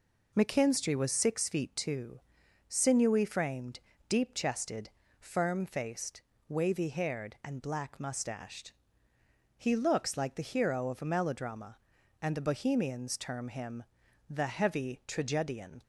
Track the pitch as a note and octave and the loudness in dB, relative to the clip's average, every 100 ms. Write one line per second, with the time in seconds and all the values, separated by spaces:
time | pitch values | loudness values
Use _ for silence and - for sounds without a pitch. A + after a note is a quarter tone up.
0 | _ _ _ G#3 A3 - C#4 C4 - C#3 | _ _ _ 2 4 6 6 4 2 2
1 | C3+ - A#3 - - D#3+ B2+ - - C#3 | 2 4 2 2 -2 -2 -2 -4 -4 -4
2 | A#2 B2 _ _ _ _ _ - C4 B3 | -6 -14 _ _ _ _ _ 2 6 6
3 | A#3 A3 G#3 F#3 D3+ C3 B2 - _ _ | 6 6 2 0 -2 -4 -8 -12 _ _
4 | _ A3+ B3 - D3+ A#2+ - A2 G#2+ _ | _ 0 0 -2 -2 -2 -6 -8 -8 _
5 | _ _ - F#3 F3 F#3 F#3 C#3 A#2 A#2+ | _ _ -4 0 2 0 -2 -4 -4 -6
6 | - - _ _ _ D3+ F3 F3 D#3+ D3 | -10 -12 _ _ _ 0 2 2 0 0
7 | E3+ A#2+ G#2+ - C#3+ C#3 C#3+ D3+ C#3 - | -2 -2 -8 -10 -10 -8 -4 -4 -4 -6
8 | C#3 C#3 - G#2+ - - - _ _ _ | -6 -4 -6 -8 -10 -14 -16 _ _ _
9 | _ _ _ _ _ _ A#3+ A#3 D4 B3 | _ _ _ _ _ _ 0 2 4 2
10 | - - C3+ - D3+ B3+ G#3 C3 B2+ B2 | 0 -2 -2 -4 -4 0 2 2 -2 -2
11 | D3+ F3 E3+ B2 B2 A2 G#2 A2 _ _ | 0 0 0 -2 -6 -8 -12 -18 _ _
12 | _ _ D#3 D#3 D3 C#3+ C4 C4+ D3+ B2 | _ _ -2 0 0 0 2 2 2 -2
13 | B2 - - B2 A#2+ B2+ A#2+ A#2 - _ | -6 -6 -6 -6 -6 -6 -6 -8 -12 _
14 | _ _ _ D3 C#3 C#3+ G3+ D#3+ B2+ B2+ | _ _ _ -2 -2 2 2 2 -4 -6
15 | - - C3 D3+ D#3 A#2 F#2 A#2+ | -6 -4 0 0 0 -6 -10 -16